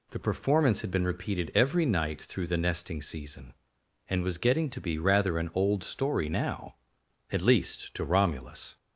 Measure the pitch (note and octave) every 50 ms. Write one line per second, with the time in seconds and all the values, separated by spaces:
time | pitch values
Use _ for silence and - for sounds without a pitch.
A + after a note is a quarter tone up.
0 | _ _ - - - A2 F#2 - - C3+ C#3+ D#3+ D#3+ B2+ G2+ - - F#2+ F2+ F#2
1 | F2+ F2+ F2 - - G#2+ G2 F2 F2 - - G#2 B2 C#3 D#3 F3 E3 C#3 F#2+ E2+
2 | D#2 D#2 D#2 - - - - F#2+ F2+ E2 F2 E2+ E2+ F2 E2+ - - - E2+ D#2+
3 | - - - D#2 D2 D2 - D2 C#2 B1+ - _ _ _ _ _ _ _ _ _
4 | _ - F#2+ F2+ F2 F#2 F2 E2 - A#2+ C3 D#3 E3 C#3 - - - E2+ D#2+ D#2
5 | E2 F#2+ G2 G2+ G2 F#2+ E2 E2 E2 E2+ - F#2 G2 G2+ G#2 G2 - - - -
6 | C3 C#3+ C#3+ G2 D#2 D2+ E2+ G2+ D3 C#3+ B2+ - - - - _ _ _ _ _
7 | _ _ _ _ _ _ - F#2 F2 A2 B2+ F2+ - - - - - - _ -
8 | E2+ D2 F2 F#2+ G2 F2 D2 C2 C2+ - - - - - - _ _ _ _